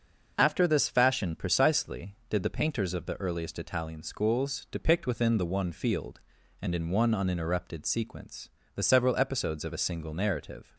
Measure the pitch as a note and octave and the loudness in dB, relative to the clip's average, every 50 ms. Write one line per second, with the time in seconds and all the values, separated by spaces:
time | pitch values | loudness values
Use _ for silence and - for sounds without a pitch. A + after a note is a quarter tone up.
0 | _ _ _ _ _ _ _ - B2+ D#3 - - F3+ D#3+ D3+ C#3+ - - _ B2 | _ _ _ _ _ _ _ 2 2 2 4 4 4 4 4 2 2 2 _ 4
1 | B2 C3 B2+ - G2+ F2 - _ - F#2 - - C3 D#3 D3+ - - - C2+ B1 | 4 4 4 2 -2 -2 -2 _ -2 -2 2 4 4 4 2 0 -4 -4 -8 -8
2 | D#2+ G2+ - _ _ _ - G#2 F2+ F#2+ - - D3+ D#3 - - G2 F2 F#2 F2 | -8 -10 -14 _ _ _ -2 0 0 0 0 0 -2 0 0 0 -2 0 -2 -4
3 | E2 - D#2+ - G2 F#2 E2+ E2+ E2 E2 - F2 E2 - - E2+ E2 D#2+ D#2+ D#2 | -4 -4 -4 -2 -2 -2 0 -2 -4 -4 -6 -8 -8 -4 -4 -4 -4 -4 -8 -10
4 | D#2 - - - G#2 A2 A2+ B2 C#3 C#3 - - - _ - - - - E3+ - | -12 -12 -4 0 0 2 2 2 0 -2 -6 -10 -12 _ -10 -2 2 2 2 2
5 | - B2+ A#2+ - A#2+ A2+ A#2 G#2 F2+ E2+ F#2 G2 F#2 F2 E2 - - A#2+ G2+ D#2 | 2 -4 0 2 2 2 4 2 2 0 0 0 -2 -2 -4 -2 -2 0 0 0
6 | - A#1+ - - _ _ _ _ _ _ _ _ - F2+ F2 E2+ E2 E2 F2+ G#2 | -4 -8 -14 -16 _ _ _ _ _ _ _ _ -4 -2 -2 -2 0 0 2 2
7 | A#2 A#2 A2+ G2 G2 F#2 F2+ E2+ E2 E2 F2+ F2+ - _ - D#2 - - - A#2 | 2 2 2 0 0 0 0 0 0 0 0 -2 -2 _ -10 -8 -6 -4 -2 -2
8 | A#2 - - D#2 - - - - - - _ _ _ _ _ - F#2+ - C3 B2+ | -4 -4 -8 -14 -14 -14 -16 -16 -16 -18 _ _ _ _ _ -4 2 4 4 4
9 | A#2+ C3 G#2+ F2+ B2+ - - - - E2 D#2 D#2 - D#2+ D#2+ D#2+ - - F2 E2 | 4 4 2 2 0 0 -2 -4 -2 -2 -4 -4 -4 -6 -4 -4 -4 -4 -4 -4
10 | D#2 D#2+ D#2 E2+ G2+ G#2+ F2+ C#2+ - - C2 A#1 - _ _ | -4 -6 -4 -2 -2 0 -2 -2 -6 -10 -14 -14 -14 _ _